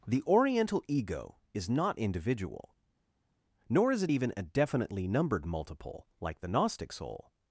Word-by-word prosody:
The 125 +5 +1
Oriental 225 -1 +4
Ego 140 -9 -3 0.2
is 100 -4 -5
not 135 +2 +1
individual. 95 -1 -3 0.9
Nor 220 +8 +5
is 240 -8 +1
it 165 - +1
even 130 -4 +1
a 100 - -5
definitely 100 - 0
numbered 105 - +1
multiple 80 -2 -8
like - - -7
the - - -9
Gnostic - - 0
soul. - - -11
125 Hz, 145 wpm, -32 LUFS, -, 0.9 s, Nor